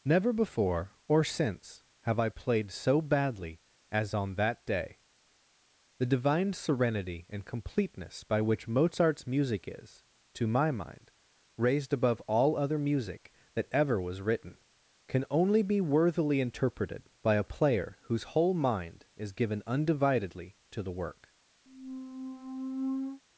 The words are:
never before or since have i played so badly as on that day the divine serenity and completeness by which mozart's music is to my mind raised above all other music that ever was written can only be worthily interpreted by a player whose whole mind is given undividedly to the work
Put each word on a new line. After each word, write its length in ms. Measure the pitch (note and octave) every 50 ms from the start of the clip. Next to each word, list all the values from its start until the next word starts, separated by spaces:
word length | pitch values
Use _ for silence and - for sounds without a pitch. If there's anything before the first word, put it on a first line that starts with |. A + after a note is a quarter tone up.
| _
never 300 | C3+ D#3 F#3 F#3 B3 A#3
before 600 | G#3+ A3+ - - A#2+ G#2 F#2 F2 E2+ G2+ G2+ _ _ _
or 160 | - D3+ D#3+ D#3
since 600 | - - - D#3+ A2+ F2+ - - - - - _ _ _ _
have 160 | _ A#2 A2
i 120 | G#2+ A2+
played 440 | A2 - - - C3 A#2+ A2 A2 G2+
so 300 | - - - C3 C3+ D#3
badly 580 | D#3+ C#3+ D3 C#3 C#3 C#3 A#2+ F#2+ F2 E2 D#2+ - _ _ _ _ _ _
as 220 | - G#2+ A2 G#2 -
on 220 | G#2 G2 G2 F#2+
that 300 | F#2+ G#2 A2+ A#2+ _ _
day 340 | - G#2 F2+ D#2+ - - _ _ _ _ _ _ _ _ _ _ _ _ _ _ _ _ _ _ _ _
the 80 | _ B2+
divine 480 | B2 C3+ B2+ B2 C#3+ D3 E3+ F#3+ G3+ F#3+
serenity 720 | - - - D3 A#2+ B2+ A#2 A2+ G#2 F#2 F2+ F2 E2+ F2
and 180 | - G#2+ G2+ -
completeness 800 | - - A#2 - - - - G3+ F3+ - F#2+ E2+ - - - -
by 160 | _ A2 G#2+
which 280 | G#2+ A2 A2 - -
mozart's 600 | A#2 A2+ B2+ D#3 E3+ - - F3 D#3+ D3+ - -
music 380 | B2 B2+ C#3+ C#3+ B2+ A2+ G2 -
is 380 | F#2+ F#2+ F#2 - - - - _ _ _ _ _ _ _
to 140 | - A#2
my 240 | A2 A2+ C3 D3+ D#3+
mind 400 | C#3 G#2 E2+ - - - - _ _ _ _ _ _ _ _ _ _
raised 340 | - A#2 A#2+ C3+ D3 C#3 -
above 300 | C#3+ B2 B2 B2 A#2 -
all 340 | - - G#2+ A2+ C3 D3+ D#3
other 220 | C#3+ C#3+ C#3 D#3
music 560 | D3+ C#3+ C#3+ D3 C#3 A2 F#2+ E2+ - _ - _ _ _ _ _
that 120 | A2+ G#2+ _
ever 280 | - C#3 D3+ C#3+ B2 G2
was 220 | F2+ F2+ F#2 F#2+
written 420 | F#2+ G#2+ A#2 - - F#2 F#2+ _ _ _ _ _ _ _ _ _ _
can 200 | - - C3 C3 -
only 320 | C#3 D#3 F3+ G3 G#3 A3+
be 200 | G#3+ F#3+ G#3 G3+
worthily 580 | F#3 D3+ C#3 D#3 E3 F3 D#3+ F3 D#3 D3 C#3+ C3+
interpreted 640 | C3 B2 - - C3+ B2 - - G2+ - - - - _ _ _
by 140 | _ A2 G#2+
a 80 | G#2 G2+
player 540 | - - - D#3+ C#3+ B2 G2 F2 G2 - _ _
whose 280 | - A#2+ A2+ - -
whole 220 | - D#3 E3+ F#3 F#3+
mind 520 | E3+ C#3+ B2+ A2+ F#2+ F2 E2+ F2 - - _ _
is 160 | - G#2+ G#2 G2
given 280 | - A#2+ G#2 G#2+ G#2 -
undividedly 960 | A#2 A#2+ C#3 D#3 D#3 D#3+ C#3 C#3 C#3 C3+ A#2+ G2+ F2+ - F#2 F2 F#2+ - _ _ _
to 120 | - A2+
the 100 | F#2+ F#2+
work 420 | F2 F#2 E2+ D#2 - _ - _ _ _ _ _ _ _ _ - C4 C4 C4 C4 C4 C4 C4 C4 C4 C4 C4 C4 C4 C4 C4 C4 C4 C4 C4 C4 C4 C4 C4 C4 C4+ C4+ C4+ C4+ C4+ C4+ _ _ _